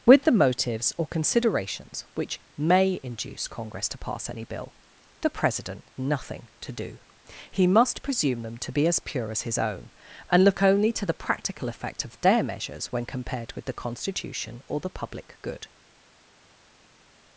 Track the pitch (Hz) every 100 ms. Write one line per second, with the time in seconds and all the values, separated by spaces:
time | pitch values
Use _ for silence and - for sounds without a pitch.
0 | - 285 - 226 135 123 - 113 - -
1 | 156 160 156 233 226 135 98 - - -
2 | - - 156 - _ - 156 185 190 180
3 | 127 117 113 101 - - 113 95 - -
4 | - 110 - 113 117 98 - - _ _
5 | _ _ - - 135 - - 95 - -
6 | 131 147 - - 117 _ - 120 92 -
7 | - _ - - - - 180 202 254 -
8 | - 254 143 117 113 117 - 135 160 175
9 | - 131 110 110 120 - 113 92 - -
10 | - - - 180 190 - 196 202 214 -
11 | 180 - - - - - 123 - - -
12 | 117 - 180 226 131 95 - 76 - 120
13 | 120 127 123 123 117 - - - 120 117
14 | - 185 110 - - 120 - 147 180 -
15 | - - - - - - - _ _ _
16 | _ _ _ _ _ _ _ _ _ _
17 | _ _ _